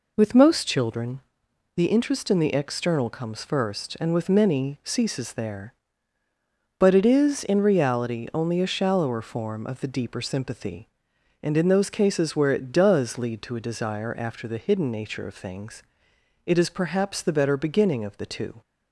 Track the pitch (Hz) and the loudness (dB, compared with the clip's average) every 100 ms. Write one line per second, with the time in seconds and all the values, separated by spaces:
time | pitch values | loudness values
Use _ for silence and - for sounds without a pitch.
0 | _ - 208 247 294 320 - 143 117 117 | _ 2 4 8 8 6 -2 -2 -2 -2
1 | 120 131 _ _ _ _ _ - 170 220 | -6 -8 _ _ _ _ _ -2 2 2
2 | - 269 - 185 156 139 147 - 175 160 | 0 -4 0 2 2 0 -4 -4 0 0
3 | 117 - 117 104 - 151 110 104 - - | -2 -4 -10 -10 -4 -2 -2 -4 -12 -6
4 | 165 170 170 196 214 139 135 143 - - | -2 0 2 4 4 2 -2 -8 -6 -2
5 | 220 - 117 - 110 101 101 _ _ _ | -2 -4 -8 -8 -8 -8 -14 _ _ _
6 | _ _ _ _ _ _ _ _ 190 190 | _ _ _ _ _ _ _ _ 6 6
7 | 214 269 294 285 - 202 202 190 135 123 | 6 6 4 0 0 2 4 4 2 0
8 | 120 117 117 156 170 175 185 - 190 190 | -2 -4 -4 -2 0 0 -2 0 0 2
9 | 143 117 - 120 110 110 110 127 135 127 | 0 -2 -6 -6 -6 -6 -8 -8 -6 -4
10 | 120 123 - 139 131 123 101 87 - _ | -4 -6 -4 -4 -4 -8 -8 -10 -18 _
11 | _ _ _ _ 151 151 175 190 202 - | _ _ _ _ -2 2 4 4 2 2
12 | 202 196 156 151 143 131 131 160 202 170 | 0 2 -2 2 2 0 0 2 4 4
13 | 120 - 120 113 - 120 117 110 113 104 | 0 -4 -6 -6 -8 -8 -6 -6 -6 -4
14 | 113 - 117 - 113 113 - 202 139 110 | -6 -6 -8 -8 -8 -6 -2 0 0 -4
15 | 107 - 101 - 101 92 107 - _ _ | -8 -10 -10 -10 -12 -12 -14 -16 _ _
16 | _ _ _ _ - 175 170 - 170 185 | _ _ _ _ 0 0 0 -2 -2 -2
17 | 196 - - 151 139 143 160 208 208 127 | -2 -2 -2 2 2 0 0 2 2 0
18 | 104 - 104 - 95 110 _ _ _ | -6 -10 -12 -8 -8 -10 _ _ _